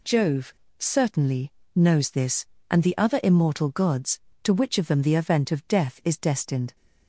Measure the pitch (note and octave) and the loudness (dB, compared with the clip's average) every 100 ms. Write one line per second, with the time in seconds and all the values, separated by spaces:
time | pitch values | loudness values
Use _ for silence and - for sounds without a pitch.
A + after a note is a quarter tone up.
0 | - A#3 F#3+ C#3 B2+ _ - _ - C#4 | 0 0 2 0 -6 _ -20 _ -2 0
1 | B3 - C3+ C3 C#3 - - F3+ E3+ D#3 | 0 0 0 -2 -6 -14 -6 2 4 4
2 | C3+ C#3 B2+ - - - _ E3+ F3 F3+ | 0 -4 -4 -4 -8 -20 _ 0 2 0
3 | A3 C#4 G3+ F3+ E3 C#3+ D3+ C#3 F#3+ C3 | 0 0 2 2 2 -2 -4 -2 -2 -2
4 | C3+ - - - - F#3+ C4 - E3 C#3+ | -4 -10 -12 -6 -2 0 0 -2 0 0
5 | C#3+ D#3+ D#3+ D#3+ C#3 D3 _ G#3 C3+ - | 2 0 2 0 0 -4 _ -2 -2 -4
6 | E3+ D#3+ E3 C#3 - C3 B2 _ _ _ | -6 -2 -2 -4 -4 -6 -6 _ _ _